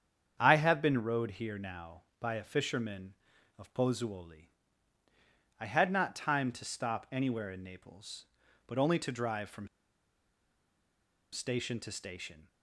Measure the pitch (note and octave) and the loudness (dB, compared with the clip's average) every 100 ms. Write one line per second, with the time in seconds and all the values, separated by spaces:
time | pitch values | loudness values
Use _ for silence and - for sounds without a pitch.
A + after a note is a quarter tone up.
0 | _ _ _ _ B2 D#3 D#3+ D#3+ D3+ C3 | _ _ _ _ 8 8 6 4 4 2
1 | A2 A#2 A2+ G2 A2+ G2+ G2 F2+ E2 E2+ | 2 0 -2 -4 -6 -4 -8 -8 -12 -16
2 | _ _ A#2 A2 F#2 D3 C#3 C3+ A2+ G2 | _ _ -4 -4 0 0 0 -2 -2 -6
3 | F#2+ - _ _ _ - G2 - B2+ A#2 | -12 -16 _ _ _ -20 -8 2 2 2
4 | A#2 F#2+ E2+ D#2 E2 _ _ _ _ _ | -4 -6 -12 -20 -20 _ _ _ _ _
5 | _ _ _ _ _ _ G#2+ C3+ F#3 G3 | _ _ _ _ _ _ 0 4 4 4
6 | E3+ - - C#3+ B2+ - - - A#2+ A2+ | 0 -2 0 2 2 -2 -10 -4 -2 -2
7 | - C3 C3 A2+ G2+ F#2+ F#2 F#2 - F#2 | -4 -2 0 0 -4 -8 -12 -14 -18 -18
8 | - - - _ _ _ - B2 C#3+ E3+ | -14 -16 -18 _ _ _ -4 2 4 2
9 | C#3+ B2 A#2+ G#2+ G#2 - G2+ _ _ _ | 0 -2 -2 -2 -6 -10 -12 _ _ _
10 | _ _ _ _ _ _ _ _ _ _ | _ _ _ _ _ _ _ _ _ _
11 | _ _ _ - - B2 - A#2 A2 - | _ _ _ -8 -2 -2 -2 -6 -6 -10
12 | G2 F2+ - D#2 D#2 _ | -10 -12 -12 -14 -20 _